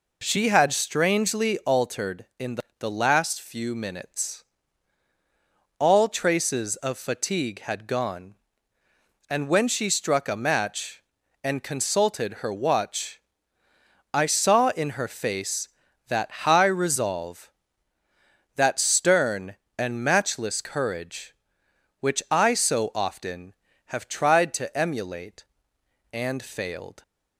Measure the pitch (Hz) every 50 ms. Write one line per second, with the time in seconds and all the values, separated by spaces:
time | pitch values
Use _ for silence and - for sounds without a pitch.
0 | _ _ _ _ - - - 208 220 226 208 175 147 143 139 - - - - 151
1 | 165 185 202 208 220 196 - 214 226 220 208 - _ 139 131 127 123 - - -
2 | 104 95 92 90 107 _ _ _ 127 123 120 110 - _ _ _ - 110 107 107
3 | 113 131 147 156 165 - - - - - - 117 113 120 117 113 110 98 90 90
4 | - _ _ - - - - - _ _ _ _ _ _ _ _ _ _ _ _
5 | _ _ _ _ _ _ _ _ _ _ _ _ _ _ _ _ 143 165 190 208
6 | 220 214 - - - 175 170 170 - - 143 123 110 104 - - - 131 127 -
7 | - - 123 - - - 196 180 139 117 101 - - - 107 101 107 104 127 123
8 | 127 107 92 90 92 95 107 _ _ _ _ _ _ _ _ _ _ _ _ _
9 | _ _ _ _ _ _ 143 147 143 139 165 202 233 247 - - 220 196 - -
10 | - 170 147 139 - - 104 107 120 151 156 117 104 101 - - - - - _
11 | _ _ _ _ _ _ _ _ - 139 139 135 - - 151 135 - - - 196
12 | 208 214 - - 120 101 107 - - 113 101 101 120 160 143 113 98 - - -
13 | - - - _ _ _ _ _ _ _ _ _ _ _ _ _ _ _ _ _
14 | _ _ - 143 156 156 - - - 190 202 233 254 262 - 165 151 147 123 131
15 | 123 110 - - - 113 98 95 92 - - - - _ _ _ _ _ _ _
16 | _ - 123 110 107 - - - - 151 160 175 190 196 190 180 180 175 143 131
17 | 117 101 92 87 85 87 90 - - _ _ _ _ _ _ _ _ _ _ _
18 | _ _ _ _ _ _ _ _ _ _ _ - 135 135 - - - - - -
19 | - 175 185 180 139 117 104 98 92 92 98 _ _ _ _ - 120 123 120 117
20 | 120 139 170 202 196 - - - 113 104 - - - - - 147 135 110 92 85
21 | 87 87 - - - - _ _ _ _ _ _ _ _ _ _ _ _ _ _
22 | - 139 135 - - _ 156 165 196 233 240 - - - 143 117 110 104 - 110
23 | 101 92 - - - 92 87 87 90 95 _ _ _ _ _ _ _ _ - 120
24 | - _ - - 147 147 160 170 175 147 - - 131 - _ 143 160 175 151 113
25 | 98 90 90 87 87 104 _ - _ _ _ _ _ _ _ _ _ _ _ _
26 | _ _ - 117 123 127 131 131 - - - - 98 90 85 87 95 92 95 -
27 | _ _ _ _ _ _ _